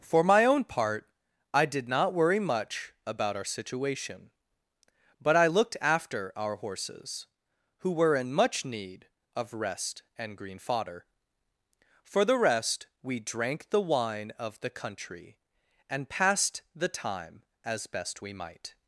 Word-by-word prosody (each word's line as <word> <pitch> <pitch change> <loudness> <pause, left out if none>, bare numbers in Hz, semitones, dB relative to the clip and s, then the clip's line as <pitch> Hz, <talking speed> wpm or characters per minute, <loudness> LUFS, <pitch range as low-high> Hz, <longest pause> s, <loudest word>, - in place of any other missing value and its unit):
For 165 -1 +4
my 200 +5 +9
own 265 +1 +5
part, 110 - -2 0.5
I 150 - +7
did 140 -5 -4
not 170 +9 +2
worry 170 +3 +4
much 200 - -3
about 100 -1 -2
our 100 - -7
situation, 135 +4 -5 0.9
but 155 +2 +6
I 170 0 +9
looked 220 +8 +3
after 155 - 0
our 105 0 -4
horses, - - -7 0.5
who 185 - -2
were 165 -2 +4
in 130 -1 -2
much 235 - +3
need 100 -7 -10 0.3
of - - -5
rest - - -4 0.2
and 110 -3 -8
green 95 -1 -12
fodder. 90 -1 -4 1.0
For 200 +1 +3
the 255 +3 +5
rest, 115 - +3 0.2
we 130 -1 -4
drank 115 +6 -4
the 210 - +4
wine 115 - -1
of 110 -2 -8
the - - -5
country - - -11 0.5
and 135 -1 -5
passed 195 +1 +3
the 180 +3 -1
time 90 - -7 0.2
as - - -4
best - - -6
we 100 0 -10
might. 95 -3 -12
135 Hz, 145 wpm, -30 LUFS, 110-180 Hz, 1.0 s, my